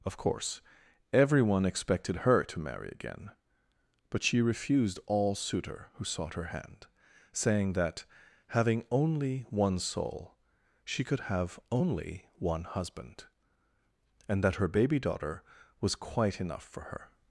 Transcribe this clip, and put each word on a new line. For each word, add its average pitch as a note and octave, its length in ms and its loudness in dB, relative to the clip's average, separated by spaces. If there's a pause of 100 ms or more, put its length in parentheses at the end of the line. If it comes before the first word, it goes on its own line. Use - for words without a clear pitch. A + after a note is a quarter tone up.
Of - 140 -8
course - 440 -4 (520)
everyone A#2 520 6
expected F#2 520 0
her A#2+ 280 4
to - 140 -10
marry G#1+ 300 -8
again, - 420 -12 (760)
but - 140 -2
she A#2+ 180 4
refused A#2 680 2
all G2+ 280 2
suitor - 600 -6
who - 80 -10
sought E2 320 -6
her E2+ 100 -6
hand, - 420 -10 (460)
saying G#2 400 2
that, F2 320 0 (420)
having A#2 440 2
only C#3 580 2
one G2 300 2
soul - 580 -6 (480)
she - 180 -4
could C3+ 180 -2
have F2+ 380 -2 (120)
only F#2 560 -2 (100)
one E2+ 260 -2
husband, - 600 -8 (1000)
and F#2+ 160 0
that F#2+ 120 4
her G2 120 0
baby B2 320 4
daughter E2 440 -4 (360)
was G2+ 160 0
quite - 460 -2
enough F2 220 -6
for - 200 -14
her. - 280 -14 (200)